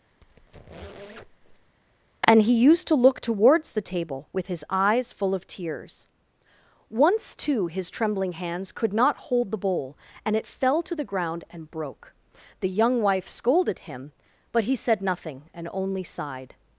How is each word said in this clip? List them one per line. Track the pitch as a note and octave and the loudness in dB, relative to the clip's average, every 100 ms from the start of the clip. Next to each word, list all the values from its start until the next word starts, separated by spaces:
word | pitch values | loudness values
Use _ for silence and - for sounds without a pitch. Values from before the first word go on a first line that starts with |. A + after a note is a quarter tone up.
| _ _ _ _ _ - - E3+ F#3+ F#3+ G3+ G#3+ - _ - - _ _ _ _ _ _ - | _ _ _ _ _ -20 -20 -18 -18 -18 -18 -20 -20 _ -20 -20 _ _ _ _ _ _ 6
And | A3+ | 6
he | G#3 | 6
used | A#3 B3+ E4+ - | 6 6 6 4
to | |
look | D4 B3 B3+ | 6 6 4
towards | - G#3 A3+ D#4+ - | -4 4 6 6 0
the | - | -6
table | - F#3 E3 C3+ - | -4 -6 -4 -8 -6
with | F#3+ F3+ | -6 -4
his | F3 - | -6 -4
eyes | F#3+ G3 A#3 A#3+ | 0 2 2 -2
full | - G3 | -4 -2
of | F#3+ - | -2 -6
tears. | - E3 C3+ D3+ - - _ _ _ _ _ _ _ _ | -8 -6 -6 -10 -16 -18 _ _ _ _ _ _ _ _
Once, | A3 D#4 G#4+ - | 2 2 2 -4
too, | - - C4 E3+ | -6 -2 0 0
his | F3 F3+ | -4 -8
trembling | - A3 G3+ F#3+ | -4 -2 0 -4
hands | E3 F3 F3 F#3+ | -4 -6 -6 -8
could | - G#3+ | -4 -2
not | G#3 C4 - | 2 0 0
hold | - B3 G#3+ | -2 -2 0
the | F#3+ | -2
bowl, | G3 F3 C3+ - - - | -2 -2 -4 -12 -20 -8
and | G#3+ | -2
it | G#3+ - | -2 -4
fell | - C4 D4+ | -2 0 0
to | - | -2
the | D#4 | -6
ground | B3 F#3+ E3+ E3+ - | -4 -4 -4 -6 -10
and | E3+ D#3+ | -14 -10
broke. | D#3+ D3 - - _ _ - - _ | -8 -8 -8 -20 _ _ -20 -20 _
The | F#3+ | -2
young | F#3 A#3 B3+ | 2 2 4
wife | G3+ F#3+ - | 2 0 -2
scolded | - A#3 D#4+ C#4 - | -2 2 2 2 -4
him, | - B2+ C#3+ _ _ _ _ | -8 -10 -12 _ _ _ _
but | A#3 | -2
he | G3+ | 0
said | C4+ - G#3 | -2 0 0
nothing | G3 F3+ E3 C3 D3+ | 0 -4 -6 -12 -14
and | E3+ E3 | -12 -8
only | G3 F#3+ F#3+ | -4 -4 -4
sighed. | F3+ - D3 C3 C3 - _ | -6 -8 -8 -8 -14 -20 _